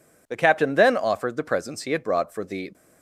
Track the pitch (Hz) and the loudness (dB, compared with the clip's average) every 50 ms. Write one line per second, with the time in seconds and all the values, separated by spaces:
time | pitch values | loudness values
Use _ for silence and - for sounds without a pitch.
0 | _ _ _ _ _ _ 123 - - 160 156 - 156 135 139 160 156 139 127 - | _ _ _ _ _ _ -4 2 4 4 4 4 0 0 4 4 4 4 4 2
1 | 95 113 101 - - 123 117 135 151 - 120 92 87 117 156 - - 127 151 160 | 0 0 -2 0 -4 -6 -6 -6 -4 -2 -4 -4 -4 -6 -14 -12 -6 -6 -6 -4
2 | - 110 90 85 85 - - 110 101 92 101 95 92 - - _ _ _ _ _ | -2 0 0 0 0 -2 -6 -12 -10 -8 -8 -10 -10 -10 -14 _ _ _ _ _